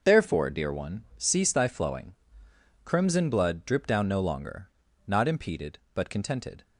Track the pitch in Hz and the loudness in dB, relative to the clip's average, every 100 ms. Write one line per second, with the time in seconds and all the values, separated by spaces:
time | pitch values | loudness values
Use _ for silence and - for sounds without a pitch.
0 | - 220 208 85 69 73 76 71 73 104 | 8 6 6 0 0 -2 -4 -4 -8 -10
1 | - - - 180 190 135 127 - 78 65 | -14 -6 -2 0 2 0 0 -2 -4 -4
2 | - - _ - - _ _ _ - 170 | -12 -20 _ -20 -20 _ _ _ -2 0
3 | 190 170 165 113 90 85 - 135 - 107 | 2 2 2 2 2 0 -2 -4 0 0
4 | 101 98 92 69 71 - 92 _ _ _ | 2 0 0 -4 -8 -12 -16 _ _ _
5 | - 101 131 165 - 76 76 - _ - | -2 0 0 -2 -6 -6 -8 -12 _ -6
6 | 90 104 - 131 - - _ | -4 -4 -4 -6 -8 -14 _